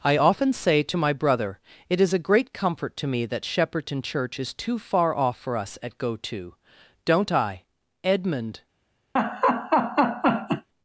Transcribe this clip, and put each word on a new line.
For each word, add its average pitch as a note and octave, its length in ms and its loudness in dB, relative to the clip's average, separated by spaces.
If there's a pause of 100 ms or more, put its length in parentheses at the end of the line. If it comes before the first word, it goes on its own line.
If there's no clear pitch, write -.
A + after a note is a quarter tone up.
I D3 140 4
often G3 340 4
say D#3 320 2
to D#3+ 140 -4
my D3+ 160 2
brother, B2 480 0 (300)
it F3+ 100 0
is F#3 140 4
a F#3+ 40 0
great G#3 360 2
comfort D#3+ 440 -4
to C#3+ 100 -4
me A#2+ 180 0
that A2 180 -6
Shepperton D3+ 580 -2
Church C3 380 -4
is C3 140 -6
too A#3 240 -4
far E3+ 360 0
off B2+ 240 0
for A#2+ 200 -4
us G2+ 240 -6
at A#2+ 160 -10
go A#2 180 -2
to; F#2 400 -10 (480)
don't F3+ 280 2
I, G#2+ 320 0 (400)
Edmund? F3+ 580 -2 (2250)